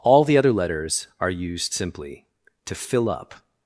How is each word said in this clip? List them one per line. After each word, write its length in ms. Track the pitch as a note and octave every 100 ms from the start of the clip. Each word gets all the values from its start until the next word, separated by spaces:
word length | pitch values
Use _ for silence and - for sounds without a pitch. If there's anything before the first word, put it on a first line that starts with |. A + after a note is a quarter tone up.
All 220 | A#2+ C#3
the 120 | D3+ C#3+
other 140 | C3+
letters 560 | G#2 F2 D#2+ D#2+ - - _
are 100 | F#2
used 440 | F2+ F2 E2+ -
simply 520 | - F#2 - C#2+ C2+ _ _ _ _
to 80 | -
fill 340 | - - B2 A2+
up. 280 | D#2+ - - _ _